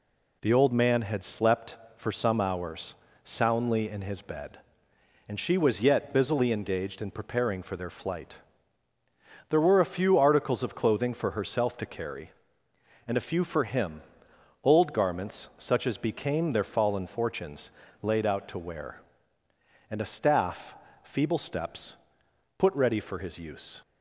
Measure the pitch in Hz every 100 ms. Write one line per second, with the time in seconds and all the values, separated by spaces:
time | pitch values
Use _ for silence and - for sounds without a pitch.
0 | _ _ _ _ 107 123 135 120 123 120
1 | 104 104 - - 110 117 - - - -
2 | 113 - 117 113 95 92 87 82 - -
3 | _ _ - - 117 117 120 113 107 101
4 | 98 98 - 78 71 - _ _ _ _
5 | _ _ - 104 - 185 151 101 123 135
6 | - 135 127 151 123 107 98 92 98 -
7 | 101 - - 123 123 95 90 87 87 -
8 | 95 87 67 - _ _ _ _ _ _
9 | _ _ _ - _ 156 165 196 175 -
10 | 190 185 139 147 143 120 123 - 117 107
11 | 123 117 104 87 95 - 120 - 104 -
12 | 78 69 82 _ _ _ _ _ _ _
13 | - 120 - 165 180 160 110 123 90 78
14 | - _ _ _ _ _ - 156 165 113
15 | 95 87 104 - - - - 123 127 107
16 | 110 - 143 151 170 110 98 - 107 101
17 | 90 - 117 - 78 73 - - - _
18 | 104 110 104 101 - 95 85 80 69 -
19 | _ _ _ _ _ _ _ _ _ 107
20 | 107 - 147 143 90 - - - - _
21 | - - 147 165 - 87 82 - - -
22 | _ _ _ _ _ _ 190 143 123 110
23 | - 92 90 82 82 67 - - _ _